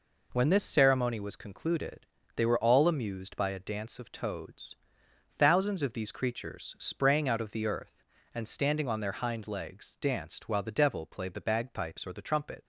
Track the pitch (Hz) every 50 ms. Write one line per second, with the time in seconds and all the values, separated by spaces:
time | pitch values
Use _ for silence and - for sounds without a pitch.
0 | _ _ _ _ _ _ - 123 127 147 180 208 - - - 151 139 135 135 127
1 | 123 120 117 107 101 101 101 - - 107 95 - - 160 170 156 - 80 - -
2 | _ _ _ _ _ _ _ - 113 117 120 - 113 117 123 135 151 170 165 143
3 | 117 104 95 95 95 - - - 101 95 98 95 - - 104 104 110 113 - -
4 | 117 - - - - 107 92 82 82 80 85 - - - - _ _ _ _ _
5 | _ _ _ _ _ _ _ - 147 147 170 190 190 202 202 165 147 120 - 117
6 | 110 - - - - 127 120 - - 85 - - - - - _ - - - _
7 | 135 135 143 156 151 135 117 113 113 104 - 113 107 107 95 - - _ _ _
8 | _ _ _ _ _ _ _ 117 113 - - - 139 143 151 151 147 131 110 107
9 | 107 101 98 - - 120 117 113 104 107 104 95 85 80 85 101 - - - _
10 | - 139 131 98 76 - - - - - 107 101 98 117 104 - 147 143 - 87
11 | 80 _ - - 95 95 87 101 - 110 110 113 120 131 _ - 87 82 - -
12 | - 92 87 104 - - 156 151 147 - - - _